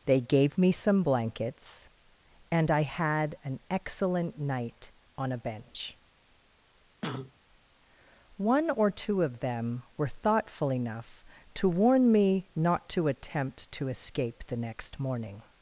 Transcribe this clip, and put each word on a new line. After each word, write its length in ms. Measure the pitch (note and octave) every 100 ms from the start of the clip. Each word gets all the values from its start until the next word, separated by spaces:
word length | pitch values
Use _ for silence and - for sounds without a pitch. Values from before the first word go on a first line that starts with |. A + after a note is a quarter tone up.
| -
They 120 | C3+
gave 380 | A#2+ C#3 C#3+ -
me 140 | F3+
some 320 | F3+ G#3+ G3
blankets, 880 | D#3+ C3 A2+ - A#2 - - - - _ _ _ _ - _
and 220 | E3 D#3+
I 120 | D3+
had 520 | D3 - D#3+ D3+ D3+ -
an 160 | C#3 C3 _
excellent 680 | F#3+ - - F#3+ F3+ E3+ -
night 520 | C#3+ C3 A#2 _ - _ _ -
on 120 | C3
a 80 | B2
bench. 600 | A#2+ G#2+ - - - - _ _ _ _ _ _ _ _ _ _ D#3 C3 C3 _ _ _ _ _ _ _ _ _ _ -
One 320 | G3+ C4+ E4
or 200 | A3+ G#3+
two 320 | - - G3
of 160 | D#3 A#2+
them 420 | B2+ A#2+ A#2 A#2+ - -
were 100 | C#3+
thoughtful 640 | - G#3+ A3 - - C#3+
enough 500 | B2+ A#2 A2 - - - - - -
to 120 | F#3+
warn 440 | F3 A3+ C4 B3
me 340 | G#3+ G3 F#3+ - D#3+
not 320 | E3+ F3 -
to 180 | - D#3
attempt 600 | C3 - D#3 C3+ - -
to 140 | - C3+
escape 560 | B2+ - - A#2+ - -
the 80 | A#2
next 440 | A#2 A2 - -
morning. 420 | C3+ B2 G#2+ G2+ - _